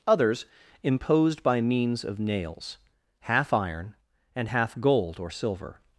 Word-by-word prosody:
Others 125 - +4 0.4
imposed 155 +3 +2
by 125 -2 +3
means 120 0 0
of 100 +2 -7
nails, 100 -6 -5 0.4
half - - +1
iron 95 +3 -2 0.4
and 120 -3 -3
half 115 0 -1
gold 100 -11 +2
or 85 -1 -8
silver. - - -6
115 Hz, 130 wpm, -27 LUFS, 100-130 Hz, 0.4 s, Others